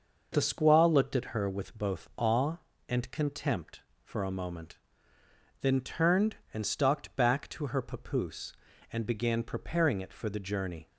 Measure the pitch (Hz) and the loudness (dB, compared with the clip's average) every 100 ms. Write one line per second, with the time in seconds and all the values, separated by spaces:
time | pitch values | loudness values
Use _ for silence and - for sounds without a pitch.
0 | _ _ _ 147 - - 151 156 170 151 | _ _ _ -2 -2 2 6 8 8 4
1 | 131 123 - 113 101 95 95 104 104 92 | 4 -2 -2 -2 -2 -2 -8 -4 -2 -2
2 | - - 113 117 143 165 _ _ - 123 | -8 -2 2 2 0 -4 _ _ -4 -2
3 | 120 - 147 - 151 101 78 - _ _ | -2 -2 -2 -2 -2 -2 -4 -18 _ _
4 | _ 110 95 95 90 87 82 - _ _ | _ -4 -2 -2 -4 -6 -10 -16 _ _
5 | _ _ _ _ _ _ 135 131 131 - | _ _ _ _ _ _ 0 0 -2 0
6 | 165 185 214 - _ 110 104 - 135 143 | 4 4 2 -2 _ -6 -6 0 2 0
7 | - - 120 139 - - 139 131 123 - | -6 0 2 2 -4 -8 -4 -4 -4 -10
8 | - 135 87 - - - _ - - 117 | -4 -2 -2 -8 -14 -16 _ -20 -8 -6
9 | 107 107 120 117 117 117 - 170 160 101 | -2 0 0 0 -2 -6 -4 0 2 0
10 | 95 - 110 104 95 101 95 82 80 | -6 -6 -6 -4 -4 -2 -2 -6 -12